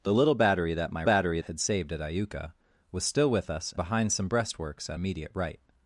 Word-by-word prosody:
The 100 - +2
little 145 +6 +6
battery 90 -7 +4
that 85 0 -3
my 80 0 -5
battery 85 -2 +4
had 85 -2 -8
saved 95 -1 0
at 80 - -5
Iuka 80 +1 -5 0.4
was 90 0 -4
still 145 0 +4
with 110 -8 0
us 80 +1 -5
behind 105 +4 0
some 95 -2 +1
breastworks 105 -10 -3
at - - -7
immediate 90 -4 -5
right. - - -5
90 Hz, 205 wpm, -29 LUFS, 80-105 Hz, 0.4 s, little